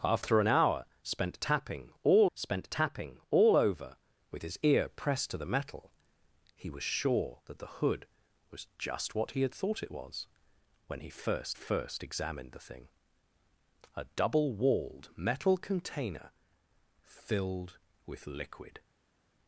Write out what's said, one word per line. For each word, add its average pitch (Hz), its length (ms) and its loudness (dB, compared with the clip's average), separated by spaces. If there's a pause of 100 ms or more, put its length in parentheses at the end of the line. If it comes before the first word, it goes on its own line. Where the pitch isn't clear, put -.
After 110 360 4
an 104 80 4
hour 117 380 4 (180)
spent - 360 -4
tapping 73 500 -2 (140)
all 190 320 6
spent - 340 -4
tapping 78 480 -4 (140)
all 196 260 8
over 82 400 2 (340)
with - 120 -8
his 82 200 -8
ear 120 320 4
pressed - 360 -2
to 90 80 -4
the 76 80 -4
metal 127 440 -4 (640)
he - 160 -8
was 69 140 -8
sure 90 640 0
that - 120 -12
the - 240 -8
hood 110 240 0 (460)
was - 160 -14 (100)
just - 360 -6
what - 180 0
he 135 100 0
had 131 100 0
thought - 300 -2
it - 80 -8
was 69 380 -10 (580)
when 65 140 -6
he 71 100 -10
first - 480 -2
first - 500 -4
examined 71 500 -6
the - 140 -16
thing 64 220 -14 (1080)
a 71 100 -4 (100)
double 135 360 2
walled 95 640 2
metal 135 420 2
container 147 760 -4 (680)
filled 95 760 -4 (260)
with - 220 -10
liquid. - 540 -8 (680)